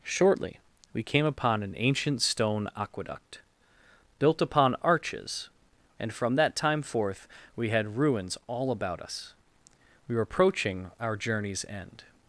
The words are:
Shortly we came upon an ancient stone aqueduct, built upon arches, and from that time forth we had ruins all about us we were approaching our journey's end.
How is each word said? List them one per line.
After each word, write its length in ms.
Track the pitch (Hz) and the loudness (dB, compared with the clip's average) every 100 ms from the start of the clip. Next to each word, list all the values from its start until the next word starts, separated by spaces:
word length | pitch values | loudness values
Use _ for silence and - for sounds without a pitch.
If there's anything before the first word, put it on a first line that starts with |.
Shortly 560 | - - 190 - - - _ _ - | -6 4 4 4 -2 -10 _ _ -8
we 100 | 113 | -8
came 220 | 110 143 | 0 2
upon 380 | 151 139 123 107 | 2 0 0 0
an 100 | 101 87 | -2 0
ancient 440 | 123 135 151 131 | 0 2 -2 0
stone 460 | - - 110 107 101 107 | -2 0 0 0 -4 -6
aqueduct, 640 | 101 - 90 - _ - _ _ _ _ _ _ _ _ | -8 -6 -10 -10 _ -20 _ _ _ _ _ _ _ _
built 220 | 143 160 | 2 4
upon 340 | 165 151 131 - | 4 6 6 4
arches, 680 | 160 165 - 55 - - - _ _ _ _ _ | 2 2 0 -8 -10 -10 -12 _ _ _ _ _
and 140 | 110 | -8
from 240 | - 117 135 | -2 0 2
that 200 | 156 - | 2 2
time 260 | 156 151 | 0 0
forth 440 | 143 117 101 95 - - - - | -2 -2 -2 -4 -14 -20 -16 -6
we 140 | 113 | 0
had 280 | 110 107 110 | 0 0 0
ruins 400 | 151 113 90 - - | 2 2 -2 -10 -8
all 240 | 120 131 | -4 -2
about 300 | 110 98 85 | -2 -4 -4
us 300 | - - - _ _ _ - _ _ _ - | -8 -12 -14 _ _ _ -20 _ _ _ -4
we 60 | 117 | -2
were 60 | |
approaching 680 | 107 - 190 190 110 92 92 - | 0 4 4 4 -2 -4 -10 -6
our 160 | 113 107 | -4 -4
journey's 480 | 113 107 104 95 - | -2 -2 -2 -6 -8
end. 320 | 101 92 - - _ | -12 -14 -20 -20 _